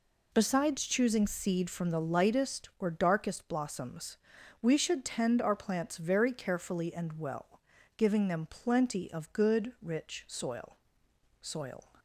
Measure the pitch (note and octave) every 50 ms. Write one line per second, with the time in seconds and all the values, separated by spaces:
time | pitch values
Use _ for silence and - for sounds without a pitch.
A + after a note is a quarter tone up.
0 | _ _ _ _ _ _ _ A3 G#3 - - C4+ C#4+ D#4 C#4 - - - - -
1 | B3 A#3 G#3+ A3 G#3 G3+ - - - G3+ F#3 F3+ F3+ F3 - - F3+ F3 E3 D#3+
2 | D#3+ D#3+ E3+ F3 F#3 - A3 C4+ C4+ - - - - - _ _ - F3 E3 -
3 | F#3 F3 G3 G#3+ - G#3 F#3 - - _ E3+ D#3 D3 D3 - - C3 A#2+ - E3
4 | - - - _ _ _ - - - - - _ - A#3 C#4 D4 - - F4+ C4+
5 | - - - - A3+ A#3 A#3+ A#3+ - - G#3 - - - F#3 F3 D#3+ - - -
6 | D#3+ E3 F#3+ G3+ A3+ C4 B3 - - - F3+ F3 - - F#3 E3+ E3+ E3+ - E3+
7 | E3+ D#3+ D#3 D#3+ D#3 C3+ A#2+ - - _ - _ _ _ _ _ _ _ _ -
8 | A3 G#3 G3+ G#3+ G3+ F#3+ E3+ E3 D#3+ - - - - A#3 A#3+ B3+ B3+ B3 - F#3+
9 | F3+ - - E3 D3+ - _ - G#3 A3 A3 A3+ G#3 B3+ - _ G#3 E3+ E3 D3+
10 | - - - - - - - - - C#3 A#2+ A2 - - - _ _ _ _ _
11 | _ _ _ _ _ _ _ _ - - - D#3+ C#3+ B2 - - - _ _ _